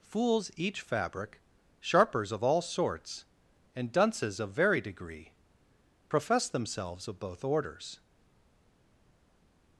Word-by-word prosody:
Fools 225 -3 +1
each 195 +5 -2
fabric, - - -4 0.4
sharpers 105 +1 +4
of 110 - -5
all 155 +7 +5
sorts, 175 0 -3 0.5
and 125 -2 -5
dunces 185 - +2
of 105 -3 -5
very - - +4
degree, 85 -6 -13 0.7
profess 235 - +2
themselves 100 - -5
of 105 -5 -9
both 90 +6 -9
orders. 150 +2 -3
125 Hz, 105 wpm, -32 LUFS, -, 0.7 s, all